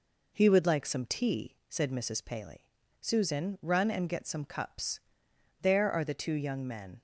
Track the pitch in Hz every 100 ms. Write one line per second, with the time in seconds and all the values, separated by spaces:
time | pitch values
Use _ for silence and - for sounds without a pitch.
0 | _ _ _ - 208 190 170 151 - 131
1 | 123 - 247 120 107 _ _ - 143 127
2 | - 117 - 117 90 - _ _ _ _
3 | - 226 190 143 180 196 160 180 214 202
4 | 175 170 - 156 143 - - - - -
5 | _ _ _ _ _ _ 185 196 208 165
6 | 151 143 - 151 143 135 127 113 95 110